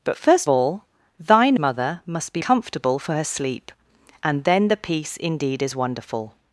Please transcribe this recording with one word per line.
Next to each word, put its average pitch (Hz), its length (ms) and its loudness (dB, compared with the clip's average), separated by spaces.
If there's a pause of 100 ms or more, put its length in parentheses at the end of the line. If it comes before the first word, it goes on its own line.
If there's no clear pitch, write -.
But - 140 -4
first 330 320 4
all, 139 360 0 (340)
thine 226 400 6
Mother 139 480 -2
must 165 280 -8
be 160 100 -4
comfortable 143 580 0
for 160 160 -4
her 151 100 -2
sleep, - 460 -6 (520)
and 143 220 -2
then 196 240 4
the 208 80 2
peace 156 400 -6
indeed 143 460 -2
is 131 120 -4
wonderful. 120 600 -6 (180)